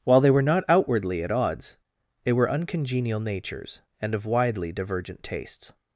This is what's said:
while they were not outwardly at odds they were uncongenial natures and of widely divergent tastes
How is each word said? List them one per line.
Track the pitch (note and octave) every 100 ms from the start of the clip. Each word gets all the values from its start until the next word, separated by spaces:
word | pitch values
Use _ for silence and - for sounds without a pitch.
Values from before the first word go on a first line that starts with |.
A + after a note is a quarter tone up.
while | - C3
they | C#3
were | C3+
not | C#3 F3+ -
outwardly | F3 D#3+ A#2 F#2 F2+
at | E2+
odds | A#2 G#2 D#2 - - _ _ _ _
they | -
were | A#2+ B2
uncongenial | C#3+ E3+ E3+ C3+ B2+ A#2+ G#2+
natures | A2 G2 - C#2 - - _ _
and | G#2+
of | G#2+
widely | G#2 A#2+ B2 G#2 E2+
divergent | F#2+ F#2+ F#2 F2+ -
tastes | - E2+ C2+ - - _ _